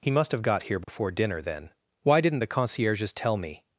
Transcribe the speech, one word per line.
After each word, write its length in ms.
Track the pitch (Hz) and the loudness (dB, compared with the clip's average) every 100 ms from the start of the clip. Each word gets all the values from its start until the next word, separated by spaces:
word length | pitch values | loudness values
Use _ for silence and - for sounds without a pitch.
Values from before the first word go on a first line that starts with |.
He 100 | - | 2
must 200 | 139 151 | 2 2
have 100 | 123 | 0
got 220 | 110 98 | 0 0
here 160 | - 95 | -2 -4
before 320 | 85 - 101 | -4 -4 -4
dinner, 300 | 90 110 85 | 0 -2 -2
then. 280 | 71 76 80 _ _ _ | -6 -8 -10 _ _ _
Why 200 | 135 151 | 4 4
didn't 180 | 165 147 | 4 0
the 100 | 113 | -2
concierges 640 | - 123 - 110 104 107 | 0 0 0 0 2 -2
tell 240 | - 117 107 | -2 -2 -2
me?" 280 | 82 76 _ | -4 -12 _